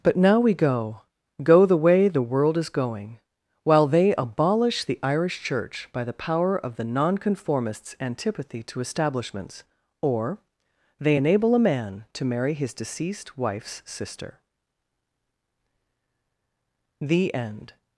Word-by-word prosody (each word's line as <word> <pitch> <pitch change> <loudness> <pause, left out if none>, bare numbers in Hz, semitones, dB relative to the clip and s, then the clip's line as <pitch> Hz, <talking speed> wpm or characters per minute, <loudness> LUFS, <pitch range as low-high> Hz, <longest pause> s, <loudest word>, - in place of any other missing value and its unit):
But - - +3
now 195 +4 +6
we 235 -2 +4
go 120 - -1 0.4
go 165 +5 +9
the 185 -3 +4
way 175 +5 +6
the 155 -9 0
world 135 +6 +1
is 165 -2 -2
going, 115 -6 -6 0.4
while 155 -1 +6
they 175 +7 +4
abolish 205 - +1
the - - -5
Irish 155 +7 -2
Church - - -6
by 125 - -5
the 120 0 -10
power 170 +4 0
of 125 -10 -7
the 115 - -7
Nonconformists' 150 - -2
antipathy 130 - -6
to 125 +2 -11
establishments, 125 - -5 0.4
or - - -2 0.6
they 150 0 +3
enable 205 - +3
a 235 -2 +4
man 110 - -2
to 140 - -6
marry 125 +4 -2
his 140 -6 -5
deceased 160 - -8
wife's 110 -4 -6
sister. - - -12 2.6
THE 170 +5 0
END. 110 -5 -8
150 Hz, 130 wpm, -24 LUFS, 120-180 Hz, 2.6 s, go